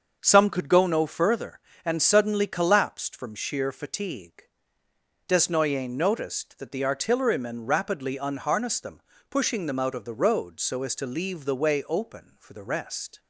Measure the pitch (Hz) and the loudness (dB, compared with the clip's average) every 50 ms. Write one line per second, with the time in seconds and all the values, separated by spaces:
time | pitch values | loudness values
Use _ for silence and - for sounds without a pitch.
0 | _ _ _ _ - - - 202 208 208 - 180 143 135 175 180 190 180 165 160 | _ _ _ _ 2 8 8 8 8 8 0 -2 2 4 6 6 6 4 2 2
1 | 160 147 - - 165 202 233 190 127 92 - - _ _ - - _ 170 165 165 | 0 0 0 0 2 2 2 0 -4 -10 -12 -18 _ _ -20 -6 _ -4 -2 0
2 | - - 208 208 202 214 208 202 202 196 - 175 170 170 202 208 165 110 _ - | 2 6 6 6 6 4 0 0 0 -2 0 0 4 4 4 4 4 0 _ -10
3 | - - - - 131 113 107 - - - 143 139 135 135 131 - 151 - - - | -12 -12 -8 -10 -10 -10 -8 -8 -8 -4 -2 -2 -2 -2 -4 -6 -10 -8 -6 -6
4 | 202 190 143 104 87 87 _ - _ _ _ _ _ _ _ _ _ _ _ _ | -6 -6 -6 -8 -10 -16 _ -20 _ _ _ _ _ _ _ _ _ _ _ _
5 | _ _ _ _ _ - 185 175 - - 170 160 156 151 139 135 131 123 123 135 | _ _ _ _ _ 2 2 2 2 2 2 2 2 2 0 -2 -2 -4 -2 0
6 | 160 196 226 196 113 90 - - - _ - _ 135 - - 131 135 135 139 135 | 2 2 2 0 -4 -6 -6 -10 -10 _ -14 _ -12 -8 -4 -2 -2 -2 -2 -2
7 | - - 240 262 269 240 185 139 120 120 117 117 113 117 143 180 196 - 196 143 | 0 0 0 2 2 0 0 0 -2 -6 -8 -8 -2 0 0 0 0 -2 -4 -4
8 | 131 135 131 131 135 143 143 131 - 151 160 208 240 233 - - - 104 80 - | -2 -6 -4 -4 -4 -6 -6 -4 0 0 0 0 0 -4 -6 -6 -6 -10 -14 -14
9 | _ _ _ - _ _ - 277 - - - 208 175 151 131 131 131 131 131 123 | _ _ _ -20 _ _ -2 -2 -2 0 -2 -2 -4 -2 -2 -2 -2 -2 -2 -4
10 | 98 120 113 110 160 214 233 170 95 87 82 - - - 131 127 135 131 - - | -8 -8 -4 0 2 2 2 0 -2 -6 -8 -8 -6 -4 -4 -4 -4 -4 -4 -6
11 | 139 123 123 160 185 190 185 160 135 139 135 127 151 156 147 143 135 - 156 190 | -6 -6 -4 -4 -4 -4 -6 -4 -2 -4 -2 0 0 0 0 0 -2 -2 -4 -4
12 | 226 - - - - - _ _ - - 101 104 98 107 143 165 127 - - - | -4 -6 -14 -18 -18 -20 _ _ -20 -18 -16 -14 -6 -4 -4 -4 -4 -8 -10 -12
13 | - - - - _ | -12 -12 -16 -20 _